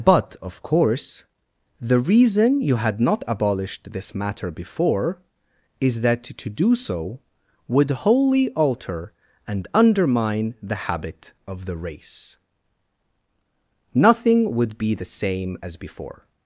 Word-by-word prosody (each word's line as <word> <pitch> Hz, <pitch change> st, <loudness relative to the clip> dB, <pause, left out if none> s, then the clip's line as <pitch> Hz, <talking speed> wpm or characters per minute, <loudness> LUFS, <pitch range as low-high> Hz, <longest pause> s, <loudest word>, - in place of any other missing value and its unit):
But, -, -, +4 dB
of -, -, -12 dB
course, -, -, 0 dB, 0.5 s
the 125 Hz, +1 st, +2 dB
reason 225 Hz, -, +4 dB
you 130 Hz, -, +1 dB
had 110 Hz, -1 st, -2 dB
not 125 Hz, -, +1 dB
abolished 100 Hz, -4 st, -3 dB
this 95 Hz, +1 st, -7 dB
matter 100 Hz, -2 st, -5 dB
before 165 Hz, -, -2 dB, 0.6 s
is 125 Hz, -4 st, +1 dB
that 120 Hz, 0 st, +1 dB
to 120 Hz, 0 st, -9 dB
do 180 Hz, -, +2 dB
so 235 Hz, -, +1 dB, 0.5 s
would 140 Hz, +3 st, +2 dB
wholly 265 Hz, -, +3 dB
alter 125 Hz, -, -2 dB, 0.3 s
and 100 Hz, -3 st, -6 dB
undermine 125 Hz, -, +3 dB
the 100 Hz, 0 st, -6 dB
habit -, -, -7 dB
of 95 Hz, -1 st, -11 dB
the 90 Hz, -2 st, -6 dB
race. 80 Hz, -2 st, -7 dB, 1.6 s
Nothing 230 Hz, -, +4 dB
would 115 Hz, -2 st, -1 dB
be 110 Hz, 0 st, -1 dB
the 90 Hz, -, -9 dB
same 95 Hz, -1 st, -3 dB
as 90 Hz, -2 st, -8 dB
before. -, -, -14 dB
120 Hz, 125 wpm, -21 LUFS, -, 1.6 s, But